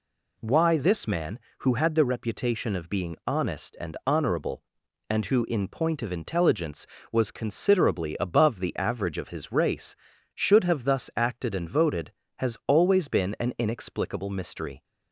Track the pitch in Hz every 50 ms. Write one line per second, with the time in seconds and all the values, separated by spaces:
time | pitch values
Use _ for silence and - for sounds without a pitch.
0 | _ _ _ _ _ _ _ _ - 107 123 156 170 170 165 147 127 170 214 -
1 | - 113 95 82 78 78 104 123 _ _ _ _ - 127 123 117 156 165 156 160
2 | 147 123 127 117 - 117 107 - - 123 117 - - 117 98 90 85 85 104 95
3 | 90 85 82 _ _ 120 139 156 143 101 78 73 - - - - - 82 82 -
4 | _ 131 147 160 151 117 87 80 76 71 67 - _ _ _ _ _ _ _ _
5 | _ _ 110 110 104 - 131 123 117 - 117 104 98 92 - - 160 165 160 -
6 | 120 92 90 85 80 - 160 170 180 165 123 101 85 76 73 - - _ - -
7 | - - - 113 110 - - - 113 107 - - - - 202 190 151 107 82 85
8 | 82 78 78 - - 92 82 139 156 151 113 92 92 87 - - 95 104 127 117
9 | 104 87 78 85 73 - 90 80 73 - 110 143 170 143 85 69 - - - _
10 | _ _ _ _ _ _ _ - - - 196 220 185 175 170 139 117 135 135 135
11 | - - _ 107 117 123 123 _ - 117 98 92 85 82 101 147 165 156 107 85
12 | 78 - _ _ _ _ _ - 135 123 117 - _ - 139 160 180 185 190 190
13 | 156 - - 101 92 95 - _ 117 120 - - 123 104 120 - - - _ 107
14 | 95 - - 90 92 101 98 95 85 - - - 82 73 69 67 _ _ _ _
15 | _ _